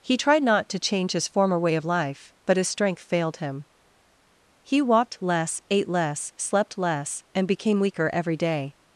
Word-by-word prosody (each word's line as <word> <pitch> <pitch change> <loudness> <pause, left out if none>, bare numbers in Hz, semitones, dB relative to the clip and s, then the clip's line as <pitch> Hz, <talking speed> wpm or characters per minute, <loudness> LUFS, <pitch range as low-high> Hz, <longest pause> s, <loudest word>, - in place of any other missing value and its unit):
He 255 - +1
tried 290 +4 +4
not 215 -5 +3
to 190 - -4
change 185 0 0
his 170 -3 0
former 195 -4 +2
way 170 -1 +2
of 160 -1 -3
life, 165 -5 -3
but 190 - +4
his 185 -1 +1
strength 195 -5 -1
failed 165 -2 -2
him. 140 -3 -8 1.0
He 280 +1 +2
walked 235 -4 +2
less, 170 -3 0
ate 200 -2 +1
less, 165 -4 -2
slept 205 0 0
less, 165 -6 -2
and 190 +1 0
became 205 +1 +1
weaker 185 -5 0
every 170 -1 -1
day. 150 -4 -2
180 Hz, 180 wpm, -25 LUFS, 165-200 Hz, 1.0 s, tried